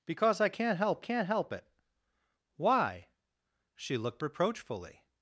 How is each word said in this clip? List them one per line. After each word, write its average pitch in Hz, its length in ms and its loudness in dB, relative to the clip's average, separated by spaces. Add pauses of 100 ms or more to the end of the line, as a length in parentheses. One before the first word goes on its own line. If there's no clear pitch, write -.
"Because 214 360 2
I 208 80 4
can't 226 280 0
help 196 280 0
can't 233 280 -2
help 202 280 -2
it." - 180 -12 (840)
"Why?" 147 500 2 (680)
She - 220 -4
looked 117 260 -4
reproachfully. 147 840 -4 (140)